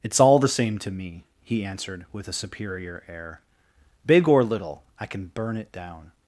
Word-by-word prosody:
"It's 115 +2 0
all 135 +2 +9
the 135 - +3
same 120 -5 -1
to 100 - -8
me," 90 -2 -12 0.2
he 115 -2 -4
answered 95 -2 -10
with 100 -3 -13
a 95 - -11
superior 95 -3 -9
air. 85 -2 -15 0.6
"Big 170 +2 +6
or 140 -4 +7
little, 100 -11 -6 0.2
I - - -9
can 95 -1 -10
burn 110 +5 -7
it 110 - -11
down." 85 -3 -16
95 Hz, 190 wpm, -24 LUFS, 90-115 Hz, 0.6 s, all